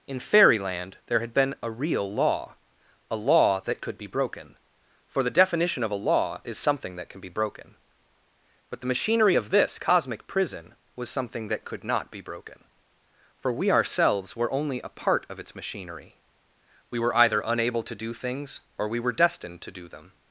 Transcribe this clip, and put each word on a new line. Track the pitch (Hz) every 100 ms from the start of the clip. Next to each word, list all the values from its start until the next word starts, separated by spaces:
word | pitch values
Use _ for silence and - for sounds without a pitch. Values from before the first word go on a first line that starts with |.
| -
In | 131
fairyland | - 208 185 110 95 90 90 - _
there | 117
had | 117
been | 123 135 -
a | 117
real | 113 151 123 101
law; | 107 147 90 64 - _ _ _ _ _
a |
law | 110 113 160 110 95
that | 117 120
could | - 104
be | 101
broken, | 123 135 - 78 - _ _ _ _ _
for | 139
the | 123 139
definition | 185 165 175 -
of | 113
a | 101
law | 113 156 90 87
is | - 110
something | 147 143 92
that | 90 82
can | 98
be | 95
broken. | 101 107 - - 113 _ _ _ _ _ _ _ _ _
But | 123
the | 127
machinery | 127 - 226 214
of | 139 107
this | 202 208 -
cosmic | - 175 135 110 -
prison | 190 170 92 82 _ _
was | - 123
something | - 120 120 107
that | 107
could | - 104
not | 107 120 -
be | 101
broken; | - 87 - - _ _ _ _ _ _ _ _
for | 131
we | 120 196
ourselves | 131 104 - 156 101 92 113
were | 120
only | 139 151 127
a | -
part | - - 151 -
of | 95
its | -
machinery. | 98 - 107 90 82 71 _ _ _ _ _ _ _ _
We | 120
were | 117
either | 113 117 107
unable | 104 117 120 117
to | 113
do | 110 113
things | 113 123 131 143 - _ -
or | 107
we | 117
were | 120
destined | 113 170 - 87 90
to | -
do | 90 87
them. | 78 80 _ _